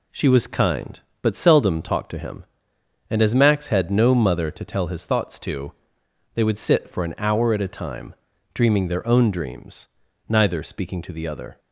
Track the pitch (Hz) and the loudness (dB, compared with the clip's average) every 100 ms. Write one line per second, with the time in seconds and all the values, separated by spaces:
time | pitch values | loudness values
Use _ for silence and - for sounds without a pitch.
0 | _ - 139 127 - - 101 67 50 - | _ 0 4 4 2 0 0 0 -6 -14
1 | _ _ 117 - 180 156 107 80 - 87 | _ _ -4 2 4 6 4 -2 -2 -4
2 | - 78 76 50 - _ _ _ _ _ | -4 -10 -10 -12 -18 _ _ _ _ _
3 | _ 110 107 123 143 147 - 101 87 98 | _ 0 2 4 4 2 0 0 2 2
4 | 120 127 104 85 80 - - 98 87 87 | 4 4 2 2 -2 -6 -6 -4 -4 -6
5 | - 123 - - - 71 71 _ _ _ | -2 -4 -4 -8 -6 -6 -8 _ _ _
6 | _ _ _ - 110 107 - 139 - - | _ _ _ -2 0 0 2 0 0 -4
7 | 85 - 107 107 120 107 95 - 80 58 | -4 -2 -2 0 0 0 -2 -6 -8 -8
8 | 58 - _ _ _ - 117 104 90 87 | -12 -18 _ _ _ 0 2 4 2 -2
9 | 117 123 120 90 69 62 - - - _ | 2 2 2 0 -6 -8 -14 -16 -18 _
10 | _ _ - 110 104 85 73 - 90 90 | _ _ -2 2 2 0 -6 -8 -6 -6
11 | 82 80 80 67 58 - _ | -8 -8 -6 -8 -12 -16 _